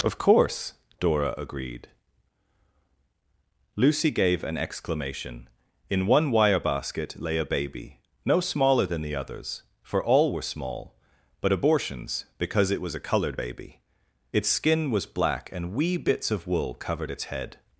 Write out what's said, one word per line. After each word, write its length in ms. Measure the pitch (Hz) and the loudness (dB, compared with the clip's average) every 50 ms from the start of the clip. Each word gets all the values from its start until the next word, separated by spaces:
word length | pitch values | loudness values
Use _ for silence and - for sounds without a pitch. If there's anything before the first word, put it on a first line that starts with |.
| - | 0
"Of 140 | 107 - | -2 -2
course," 560 | - - 196 214 220 92 - - - - - - _ _ _ _ _ | 2 4 6 6 6 6 2 0 -8 -10 -12 -14 _ _ _ _ _
Dora 360 | 90 85 78 73 73 67 52 | 0 2 2 2 0 0 -2
agreed. 500 | - 73 - - 69 65 64 60 58 - - _ _ _ _ _ _ _ _ _ _ _ _ _ _ _ _ _ _ _ _ _ _ _ _ _ _ _ _ _ _ _ _ _ _ _ _ _ | -4 -8 -8 -6 -8 -8 -8 -10 -12 -14 -20 _ _ _ _ _ _ _ _ _ _ _ _ _ _ _ _ _ _ _ _ _ _ _ _ _ _ _ _ _ _ _ _ _ _ _ _ _
Lucy 340 | 104 117 143 147 - - 156 | 4 4 4 4 4 0 0
gave 340 | 113 107 98 90 90 85 - | 2 2 2 2 2 0 -2
an 140 | 73 82 | -4 -4
exclamation. 880 | 69 73 - - - - - 82 76 71 69 67 - - 67 60 60 60 - _ _ _ _ _ _ _ _ | -4 -4 -6 -6 -10 -6 -4 -4 -4 -4 -6 -6 -8 -10 -10 -12 -12 -16 -20 _ _ _ _ _ _ _ _
In 160 | 98 95 92 | -2 0 2
one 240 | 98 123 147 160 147 | 4 4 4 4 4
wire 280 | 117 110 107 104 98 87 | 4 4 4 4 4 2
basket 640 | - 78 71 69 - - - 80 78 - - - | 2 0 -2 -2 -4 -6 -6 -6 -6 -6 -8 -8
lay 160 | 78 82 80 | -4 -2 -2
a 80 | 80 78 | -2 0
baby, 540 | 71 76 71 71 69 64 60 57 - - _ _ _ _ _ _ | 0 -2 -2 -2 -4 -6 -10 -12 -12 -16 _ _ _ _ _ _
no 160 | - 147 180 | 2 2 2
smaller 460 | - - - 147 135 135 135 123 101 | 0 -2 0 2 4 4 4 4 2
than 160 | 82 87 78 | 0 -2 -4
the 120 | 78 76 73 | -2 -2 -4
others, 480 | 69 67 - 62 53 57 - - - _ _ _ _ | -4 -4 -6 -10 -10 -10 -12 -12 -12 _ _ _ _
for 200 | _ - - 98 | _ -4 -2 -2
all 300 | - 113 123 143 160 147 | 2 4 4 4 4 2
were 100 | 92 78 | -2 -4
small, 540 | 69 - - 78 67 64 62 53 - - _ _ _ _ _ _ _ _ _ _ | -6 -6 -8 -6 -6 -6 -6 -8 -10 -14 _ _ _ _ _ _ _ _ _ _
but 100 | - 95 | 0 2
abortions, 720 | 95 87 117 147 160 147 - - 69 62 55 55 - - - _ _ _ | 2 4 4 4 4 4 0 -4 -8 -8 -8 -8 -8 -8 -8 _ _ _
because 320 | 87 - - 107 98 92 | -6 0 2 2 2 4
it 100 | 98 78 | 2 -2
was 140 | 87 85 76 | -2 -4 -6
a 60 | 76 | -6
colored 380 | - - 110 107 87 76 65 | -2 0 0 2 2 0 -2
baby. 460 | 64 62 62 58 - 52 50 - _ _ _ _ _ _ _ _ _ _ _ - | -4 -6 -6 -8 -10 -14 -16 -18 _ _ _ _ _ _ _ _ _ _ _ -2
Its 160 | 107 - - | 0 0 0
skin 400 | - - - 156 160 160 160 143 | -2 0 2 2 2 2 2 0
was 160 | 117 101 - | 0 0 -2
black 420 | - _ 92 87 80 67 62 - - | -2 _ 0 2 2 2 -2 -6 -8
and 220 | - 90 85 87 | -6 -6 -4 -4
wee 240 | 98 123 160 175 180 | 0 0 0 0 0
bits 340 | 160 127 135 127 - - - | 0 0 0 0 0 0 -2
of 160 | 110 92 - | -2 -2 0
wool 280 | 90 90 80 73 64 62 | 0 0 0 0 -2 -6
covered 360 | - - - 85 76 78 76 | -8 -4 -4 -4 -4 -4 -6
its 140 | 69 - - | -6 -8 -8
head. 320 | - 71 67 64 57 - _ _ _ _ | -8 -6 -6 -6 -8 -10 _ _ _ _